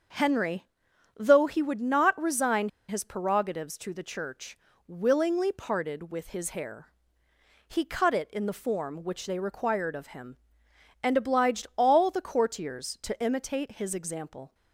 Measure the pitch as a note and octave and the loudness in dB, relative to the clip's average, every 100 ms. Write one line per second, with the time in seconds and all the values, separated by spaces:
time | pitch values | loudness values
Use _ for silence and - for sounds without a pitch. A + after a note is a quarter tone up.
0 | _ - C#4+ C4 F3 F3+ _ _ _ _ | _ 0 2 2 0 -4 _ _ _ _
1 | _ - A3 C#4+ D4 D#4+ C#4+ A3+ B3 C#4 | _ -4 8 8 8 0 -2 -2 0 4
2 | E4+ F#4 E4 B3+ C4 G#3+ G#3 _ - G#3 | 4 4 -2 0 2 2 0 _ -8 -8
3 | - G3 F#3 G3+ F#3+ D#3+ D3+ - G3+ F3+ | -6 -4 0 2 0 -6 -10 -10 -10 -10
4 | F3 - D3 C3 - - _ _ - F3 | -10 -8 -8 -10 -16 -18 _ _ -18 -2
5 | A3+ C#4+ E4 F4 F#4+ - - G3 D#3 D3 | 0 0 0 0 -2 -4 -4 -4 -4 -8
6 | E3+ E3 - F#3 E3 F3 B2+ A2 - _ | -8 -10 -8 -8 -8 -8 -10 -12 -18 _
7 | _ _ _ _ _ _ _ - - - | _ _ _ _ _ _ _ -4 -4 0
8 | F4+ G#3+ D3+ G#3 G#3 - B3+ G3 C#3+ D#3 | 2 2 -2 -4 -4 -4 -4 -2 -4 -6
9 | E3+ F3+ - F#3 G3 - A#3 G#3+ E3 D3 | -8 -8 -6 -4 -6 -4 -2 0 -2 -6
10 | - C#3+ B2 C3+ _ _ _ _ _ _ | -12 -14 -16 -18 _ _ _ _ _ _
11 | B3+ C4 B3 B3+ B3 A3 - - B3 D4 | 2 2 4 4 4 0 -6 2 6 8
12 | F#4 F#4+ - B3+ A3+ - D3+ B2+ - - | 6 0 -2 2 2 0 -8 -8 -10 -12
13 | - G#3+ A#3 C4 C4+ C#4 C#4+ - G3 F#3+ | -8 -2 0 -2 -2 -6 -6 -8 -6 -6
14 | E3 D#3+ D#3 - C3+ _ _ | -6 -10 -10 -14 -18 _ _